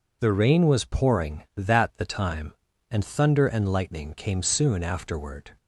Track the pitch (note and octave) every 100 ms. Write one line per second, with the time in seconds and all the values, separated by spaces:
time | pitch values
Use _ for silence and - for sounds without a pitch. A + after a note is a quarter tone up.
0 | _ _ A#2 G2 A2+ E3 E3 B2+ - -
1 | C3 G#2 D#2 D2+ - - F#2 A#2 G2+ _
2 | F#2 - F#2 D#2+ D2+ _ _ _ _ A2
3 | - - D3 C#3+ C#3 A2+ G2 F#2+ F#2 D#2+
4 | D2+ - - F#2 - - D3 F#2+ E2+ F2+
5 | - E2 C#2+ C#2 - -